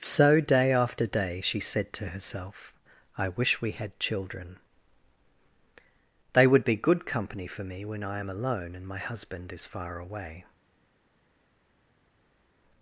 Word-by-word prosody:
So 150 +1 +7
day 130 -3 +5
after 125 -2 +2
day 95 -4 -2
she 105 - 0
said 105 0 -2
to 105 -3 -6
herself, 95 +1 -8 0.5
"I 95 - 0
wish 120 +8 +2
we 115 -2 -2
had 105 -3 -10
children. 95 -1 -4 1.8
They 130 +1 +9
would 135 +1 +6
be 115 - +3
good 170 - +2
company 100 -6 -5
for 100 - -9
me 95 +1 -10
when 105 -1 -7
I 100 0 -5
am 100 -1 -7
alone 95 -4 -4
and 90 +1 -13
my 95 0 -8
husband 95 -4 -8
is 90 - -5
far 85 0 -9
away." 90 -2 -11
100 Hz, 140 wpm, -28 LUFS, 95-120 Hz, 1.8 s, They